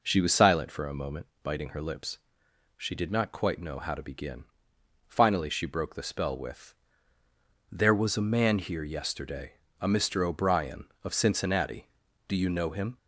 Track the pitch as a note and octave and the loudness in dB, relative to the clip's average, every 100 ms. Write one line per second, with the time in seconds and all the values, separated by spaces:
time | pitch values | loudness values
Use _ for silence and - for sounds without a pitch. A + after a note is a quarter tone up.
0 | - G2 F2 - G2+ E2 C#2 - D2 C#2+ | 2 2 4 8 8 6 -2 -6 -6 -4
1 | C#2 D2+ - _ C#2+ D2 D2 D2+ D#2 C#2+ | -6 -8 -12 _ -6 -6 -6 -6 -6 -6
2 | - - _ _ _ _ _ _ - - | -10 -12 _ _ _ _ _ _ -8 -4
3 | E2 A2 - - G2+ D#2+ E2 C2+ C#2 C#2+ | -2 -2 -2 -2 -2 -2 -6 -6 -6 -6
4 | D2 C2+ C#2+ B1 - _ _ _ _ _ | -8 -8 -8 -8 -16 _ _ _ _ _
5 | _ - A2+ F#2+ D2+ - D#2 D#2+ D2+ - | _ 6 6 6 -2 -4 -4 -4 -4 -6
6 | - - E2 C2 A#1+ - - _ _ _ | -8 -4 -4 -2 -8 -10 -20 _ _ _
7 | _ _ _ _ _ _ _ - G#2+ G#2 | _ _ _ _ _ _ _ 2 4 6
8 | G#2+ G#2+ G#2 A#2 A#2 G#2 F2+ E2 D2+ D2+ | 2 0 0 2 4 2 0 -6 -4 -6
9 | - - C#2 C#2 C2+ - _ _ F#2+ G2+ | -6 -6 -6 -8 -10 -18 _ _ 0 2
10 | - G2 F2 D#2+ F#2+ F2 C#2 - - _ | 2 0 0 2 2 2 0 -10 -14 _
11 | F#2 - A2 G2 F#2+ F#2+ D2 - - _ | -6 2 2 2 0 0 0 -6 -14 _
12 | _ _ - G2 F#2 F2 E2+ F2 G#2 B2+ | _ _ -4 0 0 0 -2 -2 -6 -6